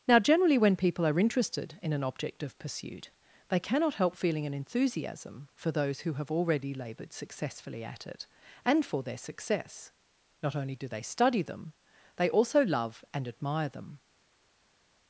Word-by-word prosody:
Now, 240 Hz, -1 st, +10 dB
generally, 315 Hz, +1 st, +6 dB
when 210 Hz, -5 st, +7 dB
people 175 Hz, -2 st, +1 dB
are 155 Hz, +2 st, +3 dB
interested 220 Hz, -, +1 dB
in 160 Hz, -3 st, -2 dB
an 140 Hz, -2 st, -1 dB
object 130 Hz, -1 st, -5 dB
of -, -, -7 dB
pursuit, -, -, -9 dB, 0.4 s
they 185 Hz, -, +3 dB
cannot 285 Hz, -, +1 dB
help 180 Hz, -3 st, +2 dB
feeling 165 Hz, -5 st, 0 dB
an 145 Hz, -, -4 dB
enthusiasm 140 Hz, -, -3 dB
for 165 Hz, -, -3 dB
those 140 Hz, -3 st, -1 dB
who 165 Hz, -3 st, -2 dB
have 150 Hz, +1 st, -6 dB
already 155 Hz, -4 st, +1 dB
laboured 120 Hz, -4 st, -10 dB
successfully -, -, -8 dB
at -, -, -11 dB
it, -, -, -10 dB, 0.4 s
and 290 Hz, +5 st, +5 dB
for 145 Hz, -3 st, -3 dB
their 125 Hz, -1 st, -7 dB
success; -, -, -5 dB, 0.5 s
not 145 Hz, -1 st, -2 dB
only 135 Hz, -2 st, -4 dB
do 135 Hz, +1 st, -9 dB
they 110 Hz, -3 st, -7 dB
study 240 Hz, -, +3 dB
them, 170 Hz, -1 st, -10 dB, 0.4 s
they 175 Hz, 0 st, +3 dB
also 245 Hz, +6 st, +5 dB
love 115 Hz, -, -2 dB
and 135 Hz, -3 st, -4 dB
admire 145 Hz, +5 st, -2 dB
them. 150 Hz, -1 st, -14 dB
160 Hz, 165 wpm, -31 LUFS, 140-220 Hz, 0.5 s, Now